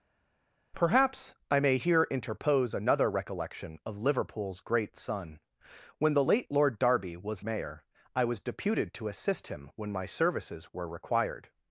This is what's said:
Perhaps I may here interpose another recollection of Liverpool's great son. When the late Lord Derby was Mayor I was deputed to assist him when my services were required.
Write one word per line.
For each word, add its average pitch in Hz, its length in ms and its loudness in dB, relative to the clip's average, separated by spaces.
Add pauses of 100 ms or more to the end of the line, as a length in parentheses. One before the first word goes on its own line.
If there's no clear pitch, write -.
(760)
Perhaps 247 600 2 (140)
I 143 120 4
may 135 160 4
here 165 340 4
interpose 135 640 0
another 117 360 2
recollection 92 760 -4
of 104 120 -8
Liverpool's 110 640 -2
great 113 380 -2
son. 87 420 -6 (600)
When 151 160 4
the 139 100 6
late 190 260 4
Lord 143 300 2
Derby 101 360 2
was 101 280 -6
Mayor 82 400 -4 (320)
I 127 80 2
was 117 160 -2
deputed 131 540 -2
to 110 120 -6
assist 139 400 -4
him 73 300 -10
when 104 160 -4
my 95 120 -2
services 104 720 -2
were 87 140 -4
required. 85 640 -2 (200)